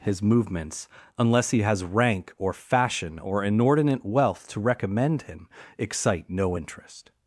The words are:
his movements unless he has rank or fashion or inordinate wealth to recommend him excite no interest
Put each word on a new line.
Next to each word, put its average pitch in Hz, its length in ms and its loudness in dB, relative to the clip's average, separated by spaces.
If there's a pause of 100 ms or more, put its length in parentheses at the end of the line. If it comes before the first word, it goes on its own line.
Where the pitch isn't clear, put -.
his 98 200 -2
movements 101 640 0 (300)
unless 120 340 2
he 117 100 2
has 104 220 0
rank 98 540 0
or 95 160 -2
fashion 95 680 -2
or 98 240 -2
inordinate 131 600 2
wealth 107 460 0
to - 100 -8
recommend 117 640 0
him 82 240 -16 (300)
excite 101 500 -2
no 92 280 0
interest - 560 -12 (160)